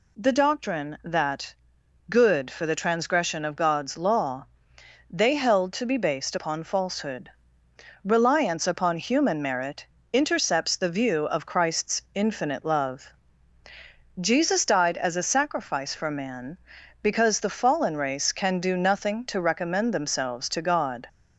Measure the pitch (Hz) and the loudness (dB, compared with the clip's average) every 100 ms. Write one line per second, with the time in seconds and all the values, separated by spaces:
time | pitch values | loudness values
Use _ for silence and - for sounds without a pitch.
0 | _ - 233 262 285 302 214 160 147 151 | _ 0 2 4 2 2 -2 -4 -6 -8
1 | - 165 143 139 - - _ _ _ _ | -2 0 0 -2 -10 -16 _ _ _ _
2 | - 220 233 156 127 - 160 160 180 170 | 0 4 6 4 -2 -6 -4 -2 0 -2
3 | 156 175 170 165 151 147 165 147 143 165 | 0 0 0 -4 -6 0 2 2 -2 -2
4 | 180 226 147 131 - _ _ - - - | 0 2 0 -6 -12 _ _ -20 -20 -20
5 | _ 170 226 294 254 202 185 - 240 262 | _ 2 2 4 4 4 2 -4 -2 0
6 | 180 135 - - 160 156 160 196 185 - | 0 0 -4 -6 -4 -6 -2 -2 -2 -6
7 | 147 127 - _ _ _ _ - - - | -8 -8 -12 _ _ _ _ -20 -20 -10
8 | 190 226 240 302 220 165 190 175 180 165 | 2 4 6 4 2 0 -2 0 0 0
9 | - 262 262 156 143 127 135 151 - _ | 0 2 2 0 -2 -4 -6 -10 -20 _
10 | _ 240 302 339 - 165 - - 180 175 | _ 0 2 0 2 0 0 -2 -2 0
11 | 247 160 151 156 - 185 170 165 - - | 0 0 0 -4 -2 0 2 0 -6 -8
12 | _ 196 214 208 156 135 160 151 135 131 | _ -2 -2 -2 -4 -4 0 0 0 -6
13 | - _ _ _ _ _ - - - - | -18 _ _ _ _ _ -20 -20 -20 -20
14 | _ - 180 262 320 381 - 196 175 170 | _ -6 2 2 4 0 4 4 4 2
15 | 160 175 - 262 294 269 - 139 139 - | -2 -2 0 0 0 -6 -6 -6 -6 -6
16 | 156 147 135 127 123 180 - - - _ | -4 -4 -6 -10 -10 -12 -18 -20 -20 _
17 | 208 208 226 208 202 - 247 320 226 151 | -2 2 2 2 -4 2 2 4 0 0
18 | 139 139 - - 190 185 185 185 185 196 | -2 -2 -4 0 0 0 0 2 2 2
19 | 208 214 247 202 170 160 170 185 233 175 | -2 -4 -4 0 0 0 -2 0 0 -2
20 | 147 - 131 123 - - 165 175 139 123 | -2 -4 -4 -6 -6 -4 0 0 0 -6
21 | - _ _ | -12 _ _